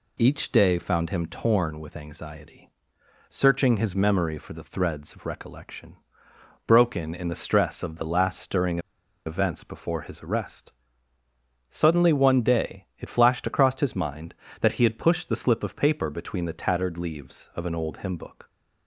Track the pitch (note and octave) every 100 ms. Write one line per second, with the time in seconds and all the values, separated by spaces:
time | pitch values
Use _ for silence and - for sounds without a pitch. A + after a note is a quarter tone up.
0 | _ - A#2 D3 - A#2 F#2+ F2 - F2
1 | E2 F#2 E2+ - A#2 G#2 D#2+ D#2 D#2 D#2
2 | D2+ D2+ D#2 D2+ D2+ - - _ _ _
3 | _ _ _ - C3+ B2+ C3 G#2+ G#2 F2+
4 | G#2 G2 E2 D#2 - D#2+ - - F2+ D2+
5 | D2 - E2 D#2 - D#2 D#2 - D#2 E2+
6 | _ _ _ - - _ - A2+ A#2+ G2
7 | D#2+ E2+ F2 E2 - G#2 F2 - E2+ D#2+
8 | D#2+ E2+ F#2 - - F#2 F2+ E2+ - _
9 | _ _ - E2 F#2+ D2 - - - E2
10 | - D#2+ D#2+ A2 - - - _ _ _
11 | _ _ _ _ _ _ _ - D#3 E3+
12 | F3 D3 C3+ C3 A2+ A#2+ - F#2 _ _
13 | - - A#2+ B2+ - - C3+ - C#3 -
14 | D2+ C#2+ E2 - - - A2 - A#2 -
15 | E3 F3 - - - A#2 G2+ - D3 D#3
16 | - A2 - F#2 E2+ D#2+ - F2 F#2 E2
17 | E2+ D2+ C#2 - - - F2 E2 D#2+ D2+
18 | F#2+ F2 - _ - _ _ _